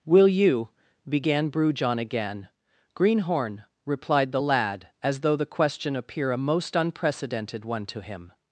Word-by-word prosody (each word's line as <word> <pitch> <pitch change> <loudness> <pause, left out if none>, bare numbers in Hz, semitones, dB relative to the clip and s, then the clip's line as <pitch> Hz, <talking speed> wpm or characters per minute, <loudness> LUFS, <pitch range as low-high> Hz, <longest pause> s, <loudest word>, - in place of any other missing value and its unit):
"Will 185 +4 +9
you?" 185 - +3 0.4
began 150 +1 +1
Brujon 140 -6 +1
again. 105 -4 -5 0.5
"Greenhorn!" 175 - +1 0.2
replied 140 -1 +1
the 135 - 0
lad, 105 -9 0
as 135 0 -1
though 150 -1 +3
the 150 0 -2
question 150 -2 -1
appear 130 +3 -4
a 125 - -2
most 155 +6 -1
unprecedented 140 -9 -2
one 115 -2 -5
to 110 +1 -9
him. 95 -4 -13
140 Hz, 140 wpm, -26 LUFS, 115-155 Hz, 0.5 s, Will